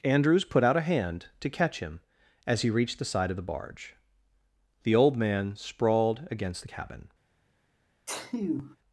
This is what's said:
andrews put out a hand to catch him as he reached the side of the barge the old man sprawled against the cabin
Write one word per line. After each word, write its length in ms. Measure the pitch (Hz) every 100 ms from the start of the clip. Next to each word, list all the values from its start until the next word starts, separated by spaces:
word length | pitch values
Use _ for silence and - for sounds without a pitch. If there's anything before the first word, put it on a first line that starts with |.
andrews 420 | 139 143 147 180
put 180 | - 139
out 140 | 120 151
a 40 |
hand 460 | 160 160 87 85 - _
to 80 | 139
catch 300 | - 113 -
him 220 | 80 82 _ _ _ _ -
as 140 | 113
he 80 | 120
reached 280 | 113 120 -
the 80 | -
side 240 | 98 92
of 60 | 92
the 60 |
barge 540 | 90 78 - - - _ _ _ _ _ _ _ _ _
the 120 | - 110
old 220 | 143 123
man 380 | 110 101 101 104
sprawled 680 | - - 113 113 113 113 160
against 320 | 113 95 90
the 60 |
cabin 440 | - - - - - _ _ _ _ _ _ _ _ _ - - - 233 190 135 135 - _